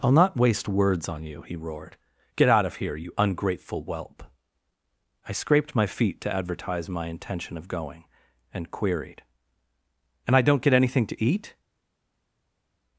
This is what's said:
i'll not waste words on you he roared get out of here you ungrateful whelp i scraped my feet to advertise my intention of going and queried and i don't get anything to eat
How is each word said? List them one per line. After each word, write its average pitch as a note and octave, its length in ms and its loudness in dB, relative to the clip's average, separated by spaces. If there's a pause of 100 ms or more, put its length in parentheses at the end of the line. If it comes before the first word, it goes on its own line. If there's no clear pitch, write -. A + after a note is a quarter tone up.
i'll B2+ 80 4
not E3+ 240 4
waste A#2+ 320 2
words G2 400 2
on D#2 160 -6
you D#2 200 -10
he F#2 120 -8
roared D#2+ 420 -10 (380)
get B2+ 140 6
out G#2+ 160 6
of F2 120 -4
here E2 180 -4
you E2 220 -8
ungrateful F#2 680 0
whelp - 400 -8 (1040)
i G#2+ 60 -6
scraped - 420 0
my G#2+ 120 4
feet G2 340 -2
to G#2 120 -4
advertise F2+ 560 -4
my E2+ 180 -4
intention E2 500 -8
of E2 120 -12
going E2 360 -8 (480)
and F2 180 -8
queried F2 520 -4 (1040)
and B2+ 100 4
i C3 40 6
don't C3+ 220 2
get C3 100 4
anything B2+ 340 4
to - 160 -6
eat E3 320 -2 (1400)